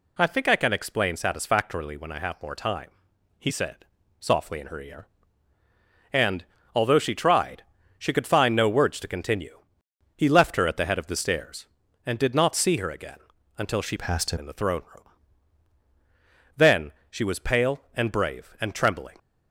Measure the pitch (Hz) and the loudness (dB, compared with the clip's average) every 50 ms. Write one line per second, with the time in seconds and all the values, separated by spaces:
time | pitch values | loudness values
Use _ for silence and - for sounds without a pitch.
0 | _ _ _ - 175 165 - 262 262 - - - - 123 104 - - - _ 110 | _ _ _ 0 0 0 0 -2 2 2 2 2 2 0 0 -2 -4 -4 _ 0
1 | 101 90 85 - - 95 82 76 - - 110 107 - - - 85 78 73 73 73 | 0 0 0 -2 -4 -4 -4 -4 -2 2 2 2 2 -2 -8 -8 -6 -8 -10 -12
2 | 78 80 78 76 82 90 82 _ - 76 73 - - 120 101 82 - - _ _ | -12 -12 -10 -8 -8 -8 -8 _ -10 -12 -12 -4 -4 -4 -4 -4 -8 -16 _ _
3 | _ _ _ _ _ _ _ _ - 139 135 - 95 78 - _ - _ _ _ | _ _ _ _ _ _ _ _ -6 -4 -4 -4 -6 -6 -8 _ -20 _ _ _
4 | _ _ _ _ - - 107 80 - - 82 76 71 67 - 73 71 71 69 73 | _ _ _ _ 0 0 0 0 0 -6 -12 -10 -10 -12 -12 -12 -12 -14 -16 -18
5 | - _ _ _ _ _ _ _ _ _ _ _ _ _ _ _ _ _ _ _ | -20 _ _ _ _ _ _ _ _ _ _ _ _ _ _ _ _ _ _ _
6 | _ _ - 135 123 101 95 87 - _ _ _ _ _ _ 120 113 117 143 151 | _ _ 0 2 2 2 0 -4 -8 _ _ _ _ _ _ 2 4 6 4 4
7 | - - 107 - - 165 175 131 76 64 64 - - _ _ _ _ _ _ _ | 4 0 -6 0 4 4 4 4 2 -2 -10 -18 -20 _ _ _ _ _ _ _
8 | - - 147 147 - - 175 151 135 120 113 113 113 107 104 135 143 101 - - | -6 -2 -2 -2 2 4 4 6 6 6 4 4 4 4 4 2 2 2 0 -6
9 | 95 - - 92 - - 113 98 80 - - - _ _ _ _ _ _ _ _ | -8 -8 -8 -6 -2 -2 -2 -2 -2 -10 -14 -20 _ _ _ _ _ _ _ _
10 | _ _ _ _ 156 143 147 175 160 - - - 92 82 78 - 87 90 98 87 | _ _ _ _ 0 4 6 6 4 4 2 0 0 0 0 -2 -2 -2 -2 -4
11 | 82 - 87 - - - 90 73 - - - - - _ _ _ _ _ _ _ | -4 -6 -6 -4 -2 -2 -2 -4 -4 -12 -18 -18 -18 _ _ _ _ _ _ _
12 | _ 131 117 113 139 127 120 151 165 165 - - - 196 170 113 95 82 73 - | _ -6 -2 0 -2 0 2 2 2 2 0 0 0 0 0 -2 -4 -8 -8 -10
13 | - 71 69 67 _ _ _ _ _ _ _ - 110 - - 104 - - 110 - | -14 -16 -18 -20 _ _ _ _ _ _ _ -10 -6 -4 -4 -4 -4 -4 -8 -6
14 | - - 87 82 - - - 76 73 73 - - 104 95 87 80 - - - - | -4 -4 -4 -2 -2 -4 -6 -8 -8 -12 -8 -2 -2 0 0 -2 -6 -12 -20 -20
15 | _ _ _ _ _ _ _ _ _ _ _ _ _ _ _ _ _ _ _ _ | _ _ _ _ _ _ _ _ _ _ _ _ _ _ _ _ _ _ _ _
16 | _ _ _ _ _ _ _ _ _ _ _ - 156 156 117 85 78 73 - _ | _ _ _ _ _ _ _ _ _ _ _ 6 6 6 6 6 0 -6 -14 _
17 | _ _ - - 117 98 90 - _ - 127 120 123 131 139 - _ _ _ - | _ _ -6 -4 -2 -2 -2 -4 _ 0 2 2 2 2 0 -4 _ _ _ -2
18 | 117 113 - 107 95 76 65 62 - - - _ 110 104 - - - 113 90 - | -2 -2 0 -2 -2 -2 -4 -10 -18 -20 -10 _ -8 -6 -4 0 0 0 0 -2
19 | 65 - - - _ _ _ _ _ _ | -12 -16 -20 -20 _ _ _ _ _ _